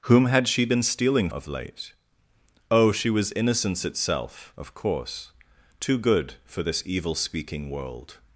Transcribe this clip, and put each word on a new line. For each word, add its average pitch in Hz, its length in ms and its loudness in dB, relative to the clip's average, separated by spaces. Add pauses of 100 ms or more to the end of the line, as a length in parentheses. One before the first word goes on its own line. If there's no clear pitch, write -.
Whom 123 200 8
had 127 220 2
she 120 180 0
been 120 180 2
stealing 123 460 0
of 69 160 -10
late? - 460 -12 (760)
Oh, 113 220 8
she 117 180 -2
was 107 220 0
innocence 110 520 -2
itself, - 720 -6
of - 180 -16
course; - 580 -6 (460)
too 135 200 -2
good 104 360 2 (120)
for - 160 -8
this 78 240 -2
evil 85 280 -2
speaking 73 560 -6
world. 65 480 -10 (180)